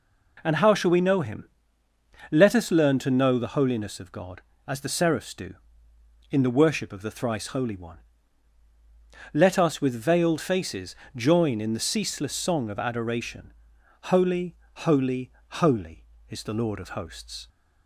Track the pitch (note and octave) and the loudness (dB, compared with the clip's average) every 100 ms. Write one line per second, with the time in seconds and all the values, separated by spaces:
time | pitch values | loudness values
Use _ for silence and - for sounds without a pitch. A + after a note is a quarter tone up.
0 | _ _ _ - E3 D3+ G#3+ G#3 F#3 F3 | _ _ _ -6 -2 4 4 4 4 4
1 | F3+ F#3+ A2+ G2 - _ _ _ _ _ | 4 0 -2 -10 -16 _ _ _ _ _
2 | _ - - D#3 G3+ A#3 - E3 D3 C3+ | _ -20 0 6 6 6 2 2 4 2
3 | C#3+ B2+ C3 B2+ A#2 D3 C3+ A#2+ G#2 - | 2 2 4 2 0 0 0 0 -6 -12
4 | F#2 G#2 F#2 F2 _ _ - C#3 C3+ - | -14 -14 -14 -16 _ _ -12 -10 -6 0
5 | F3 B2 - - F2+ - _ _ _ _ | 0 0 -4 -14 -14 -14 _ _ _ _
6 | _ _ _ C#3+ B2+ B2 D#3+ C#3+ - G2 | _ _ _ 0 2 4 4 2 -10 -10
7 | G#2 - A#2+ G#2+ - C3+ B2 G2 E2+ E2+ | -12 -6 -4 -4 -6 -6 -6 -8 -14 -20
8 | _ _ _ _ _ _ _ _ _ - | _ _ _ _ _ _ _ _ _ -20
9 | _ - - D3 F#3 F3+ E3 - C#3 A#2+ | _ -20 -6 2 2 4 0 0 -2 0
10 | A2+ F3 E3+ D#3 - F#3 - G2+ F#2 - | 2 2 2 0 -2 -4 -4 -10 -12 -16
11 | - B2+ A#2+ F3 D#3+ A2 A2 A2 - A3 | -16 -2 4 4 4 0 -2 -2 -2 -4
12 | F#3+ - C3+ - - E3 A2 G2+ A#2 A#2 | -4 -6 -6 -4 -2 -2 -4 -6 -6 -4
13 | A#2 A#2 - G2+ - - _ _ _ _ | -4 -4 -6 -14 -20 -20 _ _ _ _
14 | - F#3 F3+ F3+ F3+ _ _ - E3 C#3+ | 0 2 2 -2 -6 _ _ -6 2 2
15 | C3 B2+ B2+ _ _ - E3+ A#2 D#2+ E2 | 2 -4 -8 _ _ 0 2 2 -4 -18
16 | - - _ A2 - G#2+ A#2 G2 F2+ - | -20 -20 _ -12 -6 -4 -4 -6 -8 -10
17 | E2 - - - - _ _ _ | -10 -16 -16 -16 -18 _ _ _